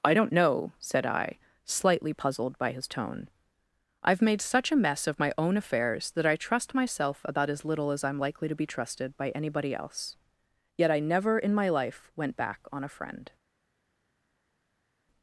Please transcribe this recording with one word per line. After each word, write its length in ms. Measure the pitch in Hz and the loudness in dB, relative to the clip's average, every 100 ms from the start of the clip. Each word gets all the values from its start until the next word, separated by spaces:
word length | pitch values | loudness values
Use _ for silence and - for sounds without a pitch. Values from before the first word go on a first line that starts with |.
"I 100 | 147 | 4
don't 200 | 202 220 | 4 4
know," 400 | 170 165 - - _ | 4 4 2 -4 _
said 260 | - 131 - | -2 -2 0
I, 320 | - - - _ _ | -2 -4 -10 _ _
slightly 500 | - - 190 175 156 | -8 0 2 2 -2
puzzled 440 | 147 139 127 127 - | -2 -2 -2 -4 -2
by 140 | 123 | -4
his 160 | 123 - | -4 -8
tone. 400 | - 110 - - _ _ _ _ _ _ _ | -6 -6 -6 -12 _ _ _ _ _ _ _
"I've 200 | - 185 | 2 4
made 180 | 220 208 | 4 2
such 320 | - 254 - | 2 2 4
a 40 | 302 | 4
mess 300 | 165 147 - | 4 2 -2
of 140 | 147 | 0
my 120 | 147 - | 0 2
own 200 | 165 202 | 2 2
affairs 520 | - 117 120 113 - | 0 0 2 0 -2
that 140 | 170 156 | 0 2
I 100 | 156 | 0
trust 380 | - 240 - | 0 -2 0
myself 460 | 262 254 - 143 139 | -2 -2 0 -2 -2
about 260 | - 147 143 | -4 0 0
as 140 | 143 | -2
little 280 | 151 156 143 | -2 -2 0
as 120 | 143 | 0
I'm 140 | 139 143 | -2 0
likely 320 | 139 - 156 | -4 -2 -6
to 60 | |
be 120 | 151 - | -2 -4
trusted 500 | - 117 - 131 - | -4 -6 -6 -8 -4
by 140 | 139 | -4
anybody 440 | 151 151 147 143 | -2 -2 -2 -2
else. 420 | - 76 - - - _ _ _ _ _ - | -4 -8 -10 -12 -14 _ _ _ _ _ 2
Yet 140 | 165 | 4
I 100 | 151 | 4
never 380 | 151 180 208 220 | 2 2 2 2
in 140 | 208 | 2
my 160 | 208 196 | 2 2
life 440 | 151 123 - - | 2 0 -6 -14
went 220 | - 143 127 | -6 -4 -2
back 240 | 110 101 - | -6 -6 -12
on 140 | 139 | -10
a 40 | 143 | -10
friend. 420 | - - - - _ _ _ _ _ _ _ _ _ _ _ _ _ _ _ _ _ _ _ | -10 -12 -12 -16 _ _ _ _ _ _ _ _ _ _ _ _ _ _ _ _ _ _ _